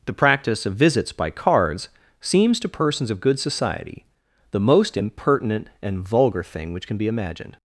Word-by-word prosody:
The - - -6
practice 110 +10 +3
of 100 -2 -4
visits 150 0 +3
by - - -4
cards, - - +1 0.3
seems 225 +5 +3
to - - -5
persons 150 -6 -1
of 110 -4 -4
good 135 +6 +1
society 145 +1 -4 0.5
the 105 - -2
most 200 - +4
impertinent 110 +2 -1
and 95 -2 -6
vulgar 115 -3 +2
thing 80 +2 -10
which 90 +1 -9
can 105 - -6
be 105 +1 -2
imagined. 105 -7 -6
110 Hz, 170 wpm, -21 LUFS, 100-140 Hz, 0.5 s, most